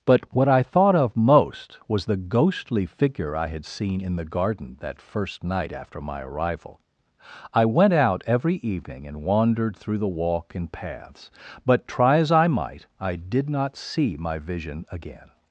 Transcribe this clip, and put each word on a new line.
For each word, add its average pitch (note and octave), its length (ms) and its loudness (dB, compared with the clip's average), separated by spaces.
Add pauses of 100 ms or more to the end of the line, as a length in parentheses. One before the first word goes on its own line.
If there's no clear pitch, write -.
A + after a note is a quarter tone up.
But B2+ 160 6 (120)
what C3 140 2
I C3 160 4
thought F#3+ 320 4
of C3+ 200 0
most C3+ 720 4
was G#2 180 -2
the G#2 120 0
ghostly G#2+ 720 0
figure E2 500 -2
I D#2+ 120 -2
had D#2+ 180 -8
seen F#2+ 340 -4
in F#2 160 -4
the E2+ 80 -4
garden F2+ 560 -4
that C#2+ 220 -10
first - 420 -8
night F2+ 280 -4
after - 280 -12
my C#2+ 220 -8
arrival. D#2 580 -6 (760)
I A2+ 120 6
went F3 280 4
out A2 320 2
every B2+ 320 0
evening E2 500 -6
and D2 160 -10
wandered A2 520 2
through G#2+ 220 -4
the G#2 100 -2
walk E2+ 480 -4
and F2 160 -6
paths; - 580 -14 (360)
but, B2 220 2
try C3 300 4
as D#3+ 140 2
I D#3+ 160 6
might, D2 380 -4 (140)
I F#2 160 -4
did B2 340 -2
not C#3 260 -4
see B2 420 -2
my D#2+ 200 -4
vision D#2+ 540 -8
again. D#2 400 -12 (200)